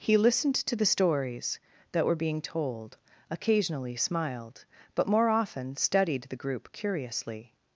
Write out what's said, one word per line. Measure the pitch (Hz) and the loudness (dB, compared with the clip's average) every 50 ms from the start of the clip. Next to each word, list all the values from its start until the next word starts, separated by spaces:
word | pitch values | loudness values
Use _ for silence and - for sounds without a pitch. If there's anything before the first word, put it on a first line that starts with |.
| - | 4
He | - 214 | 4 4
listened | 208 214 240 226 - - 285 269 | 6 6 4 4 4 0 0 0
to | - - - 240 | 0 -2 -2 -2
the | 208 214 | 0 0
stories | 170 - - 190 175 156 139 135 127 120 120 - - - - _ _ _ _ _ _ | 0 2 2 2 2 4 2 0 -2 -6 -6 -6 -8 -8 -8 _ _ _ _ _ _
that | - 170 147 | 0 2 2
were | 120 170 | 2 2
being | 156 165 160 156 156 | 2 0 -2 -2 -2
told, | - - - 165 151 135 120 113 110 110 - _ _ _ - _ _ _ | -4 -4 -4 -2 -2 -2 -4 -6 -10 -12 -16 _ _ _ -20 _ _ _
occasionally | - - - - 220 214 185 - 156 135 131 123 120 | -8 -2 2 2 4 4 2 0 -2 -4 -4 -6 -4
smiled, | 117 - - 165 165 165 143 127 120 117 113 - - - _ - - - _ _ | -4 -4 -2 -2 -2 -2 -2 -4 -6 -10 -12 -16 -20 -20 _ -20 -20 -20 _ _
but | - - | 0 2
more | - 208 220 233 226 | 4 4 4 4 4
often | 220 226 220 - - 135 127 131 135 | 4 2 0 -2 -4 -6 -6 -6 -4
studied | - - - - 196 196 170 143 127 - | -4 -2 2 2 2 2 2 0 -4 -4
the | - 135 | -8 -12
group | 123 - 139 135 110 _ - | -6 -4 -4 -4 -4 _ -12
curiously. | - - - 208 196 156 131 120 113 - - 117 110 110 117 120 _ _ _ _ _ | -12 -6 -4 -4 -2 -2 -4 -6 -8 -8 -6 -6 -10 -10 -12 -16 _ _ _ _ _